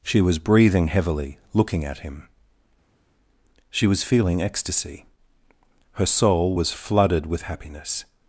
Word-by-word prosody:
She 110 -5 +2
was 90 -3 +1
breathing 105 -2 +5
heavily, 75 -6 -3 0.2
looking 95 -7 0
at 70 -1 -9
him. 70 +2 -15 1.4
She 105 - +1
was 100 -1 +1
feeling 90 -9 +1
ecstasy. - - -4 0.9
Her - - -1
soul 90 +2 +2
was 85 -2 0
flooded 100 -7 +1
with 85 +1 -6
happiness. 75 -1 -8
85 Hz, 125 wpm, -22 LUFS, 80-100 Hz, 1.4 s, breathing